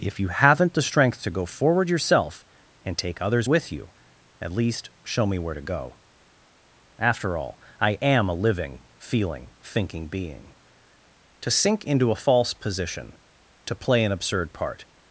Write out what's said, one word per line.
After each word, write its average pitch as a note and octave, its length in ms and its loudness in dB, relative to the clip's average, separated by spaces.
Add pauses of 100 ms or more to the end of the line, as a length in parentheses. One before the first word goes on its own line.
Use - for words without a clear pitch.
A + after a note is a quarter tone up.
If - 180 -6
you G2 120 -2
haven't D3 420 4
the D3+ 100 2
strength C3 420 2
to G#2 60 -2
go F2+ 140 -2
forward E3+ 460 0
yourself C#3+ 560 2 (400)
and F2+ 100 -4
take F2+ 240 -6
others A2 300 0
with D#3 260 0
you, G2 200 -10 (500)
at F2 100 -6
least A#2 380 -2 (120)
show - 220 -2
me G2 140 0
where E2 160 -4
to C#2+ 80 -10
go. C#2 340 -6 (1000)
After G2+ 400 0
all, B1+ 200 -8 (220)
I G#2+ 120 4 (100)
am B2+ 260 4
a F2 60 -2
living, E2+ 480 -2 (160)
feeling, D#2+ 500 -2 (140)
thinking E2 460 -4
being. D#2+ 460 -8 (840)
To B2 100 -6
sink G#3+ 340 0
into B2+ 260 4
a G2+ 40 2
false B2 380 2
position... F2 640 -6 (480)
to - 100 -6
play A#2+ 300 2
an G2+ 80 2
absurd F2+ 400 -2
part. - 320 -8 (260)